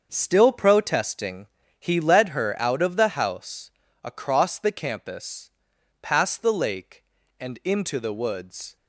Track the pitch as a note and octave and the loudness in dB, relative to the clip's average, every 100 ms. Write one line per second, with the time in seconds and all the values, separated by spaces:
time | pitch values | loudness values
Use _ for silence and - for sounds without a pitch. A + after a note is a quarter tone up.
0 | _ - - F#3 B3 B3 G3 G#3 G#3 C3+ | _ -8 2 6 6 6 6 6 4 -2
1 | A2 - G2 F#2 G#2 _ _ _ - E3+ | -2 -6 -8 -8 -16 _ _ _ -2 0
2 | D#3 F#3 G#3 C3+ G#2+ - A#2+ C3+ F3+ F3+ | 6 6 4 -2 -2 0 -2 0 0 2
3 | A3 D3 G#2 F#2 - - - _ _ _ | 0 2 -2 -4 -12 -16 -18 _ _ _
4 | B2 - - C3+ F3+ - G#3+ G#3 C#3+ G#2+ | -16 -10 0 2 2 0 -6 -4 -8 -8
5 | - F#2 - - - _ _ _ _ _ | -10 -12 -12 -16 -18 _ _ _ _ _
6 | - D3 F#3 - A3+ G#3 B2 F#2+ - - | 0 0 0 0 -2 0 -2 -4 -10 -20
7 | _ _ _ _ B2+ A#2+ F#3 G3+ F#3+ C3+ | _ _ _ _ -10 -8 -4 -2 -2 -4
8 | A2 G#2 A#2 F#2+ F#2 - - _ | -4 -4 -4 -4 -10 -16 -18 _